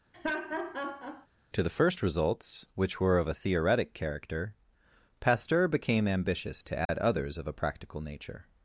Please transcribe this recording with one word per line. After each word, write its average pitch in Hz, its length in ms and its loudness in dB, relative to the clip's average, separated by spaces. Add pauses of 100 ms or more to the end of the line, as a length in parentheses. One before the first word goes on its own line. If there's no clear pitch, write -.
(1500)
To 95 100 -2
the 82 140 -2
first 175 240 2
results, - 640 0 (100)
which 95 240 0
were 92 200 6
of 80 100 2
a 80 60 0
theoretic 92 600 2
character, 80 640 -4 (640)
Pasteur 160 480 2
became 117 400 2
ambitious 92 560 0
to - 160 -4
add 87 200 0
others 80 380 0
of 76 80 -8
a 73 80 -4
practical - 460 -4
nature. 73 480 -10 (180)